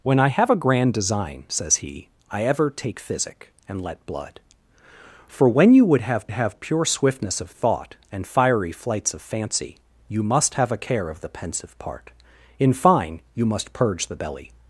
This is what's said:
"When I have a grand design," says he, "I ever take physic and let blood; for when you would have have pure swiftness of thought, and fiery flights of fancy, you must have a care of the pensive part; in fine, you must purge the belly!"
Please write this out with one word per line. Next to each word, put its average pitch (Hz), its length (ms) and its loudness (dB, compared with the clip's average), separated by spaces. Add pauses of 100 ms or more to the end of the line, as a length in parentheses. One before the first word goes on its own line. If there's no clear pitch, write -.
"When 135 160 2
I 135 100 4
have 208 200 2
a 262 60 4
grand 127 400 2
design," 92 520 -4
says - 300 -2
he, 71 320 -14 (220)
"I 104 140 -4
ever 143 260 0
take - 280 -8
physic - 540 -10 (160)
and 95 140 -8
let 85 240 -10
blood; 71 320 -10 (880)
for - 200 4
when 160 280 8
you 262 100 8
would 147 160 4
have 113 300 -4
have 113 300 -4
pure 160 240 -2
swiftness - 560 -2
of 85 100 -12
thought, - 460 -4 (160)
and 95 120 -8
fiery 120 460 0
flights 107 420 -6
of 76 80 -14
fancy, - 580 -8 (280)
you 107 160 -4
must 123 320 0
have 123 160 0
a 113 60 -2
care 104 320 -4
of 78 100 -10
the - 80 -12
pensive - 520 -12
part; - 320 -12 (500)
in 135 120 4
fine, 110 480 2 (140)
you 117 100 0
must 107 280 -2
purge 101 340 -2
the - 80 -12
belly!" 71 380 -10 (160)